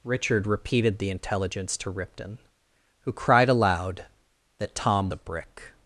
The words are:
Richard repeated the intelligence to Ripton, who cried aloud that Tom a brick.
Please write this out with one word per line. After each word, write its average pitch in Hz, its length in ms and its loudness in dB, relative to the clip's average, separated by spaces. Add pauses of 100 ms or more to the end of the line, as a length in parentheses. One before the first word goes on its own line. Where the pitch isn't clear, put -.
Richard 120 440 0
repeated 107 500 2
the 98 120 -4
intelligence 95 680 -4
to - 120 -8
Ripton, 95 500 -8 (600)
who 131 100 -6
cried 123 380 4
aloud 95 560 2 (540)
that - 160 -8
Tom 98 360 2
a - 60 -6
brick. - 560 -12 (120)